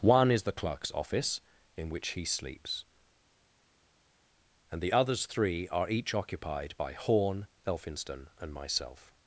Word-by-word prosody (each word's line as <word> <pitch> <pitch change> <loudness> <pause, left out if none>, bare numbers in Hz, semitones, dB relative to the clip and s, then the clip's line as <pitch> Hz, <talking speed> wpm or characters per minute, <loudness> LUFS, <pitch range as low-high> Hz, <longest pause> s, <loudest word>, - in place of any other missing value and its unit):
One 125 +4 +9
is 115 -4 +5
the - - 0
clerk's - - -3
office, - - 0 0.4
in 80 0 -6
which 85 - -3
he 90 -2 -5
sleeps, 75 -5 -2 1.9
and 80 +2 -6
the 90 - 0
others 130 0 +5
three 90 -5 +1
are 90 - +1
each 115 +2 0
occupied 70 0 -4
by - - -4
Horn, 100 -2 +2 0.2
Elphinstone, 75 -6 -5
and 80 -3 -8
myself. 70 0 -3
90 Hz, 135 wpm, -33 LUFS, 80-110 Hz, 1.9 s, One